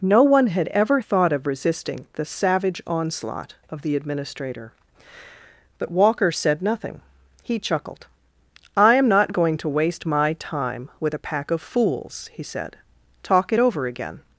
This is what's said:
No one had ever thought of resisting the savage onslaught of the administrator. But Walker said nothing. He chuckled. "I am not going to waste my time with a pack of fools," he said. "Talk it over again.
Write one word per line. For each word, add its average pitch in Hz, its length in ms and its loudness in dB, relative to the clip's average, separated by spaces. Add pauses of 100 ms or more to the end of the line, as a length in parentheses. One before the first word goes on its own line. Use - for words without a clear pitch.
No 196 200 6
one 277 240 6
had 185 220 0
ever 220 300 2
thought 185 360 2
of 139 120 -2
resisting 147 680 -4
the 151 120 -6
savage 185 600 -2
onslaught 160 680 -6 (140)
of 147 120 -10
the 147 160 -2
administrator. 139 760 -8 (1040)
But - 140 -8
Walker 190 400 4
said 156 320 0
nothing. - 380 -4 (420)
He 233 160 -4
chuckled. - 480 -6 (680)
"I 220 180 8
am 269 140 4
not 196 240 2
going 165 240 2
to 156 120 -4
waste 156 380 0
my 151 280 2
time 127 540 -6 (120)
with 151 140 -2
a 151 100 -10
pack 143 260 -6
of 165 140 -2
fools," - 680 -2
he - 120 -12
said. - 340 -8 (460)
"Talk 185 280 2
it 226 80 2
over 196 300 2
again. 120 360 -8 (160)